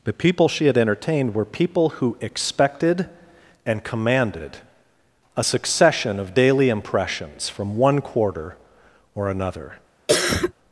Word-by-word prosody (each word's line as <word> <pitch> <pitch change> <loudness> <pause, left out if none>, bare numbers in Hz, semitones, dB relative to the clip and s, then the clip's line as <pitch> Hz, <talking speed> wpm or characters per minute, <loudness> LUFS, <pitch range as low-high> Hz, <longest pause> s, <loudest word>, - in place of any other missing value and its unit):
The - - -4
people 170 -1 +3
she 155 - -1
had 135 -3 +4
entertained 120 +2 0
were 110 -1 -1
people 170 - 0
who 125 -5 -3
expected 165 +6 0 0.6
and 110 -3 -3
commanded 115 -7 -2 0.8
a - - 0
succession 100 -1 +2
of 95 -1 -9
daily 135 +1 +5
impressions 75 -8 -3
from 100 +1 -7
one 140 +3 +4
quarter 115 -7 -4 0.6
or 100 -1 -3
another. 95 -1 -7
125 Hz, 120 wpm, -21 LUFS, 105-140 Hz, 0.8 s, daily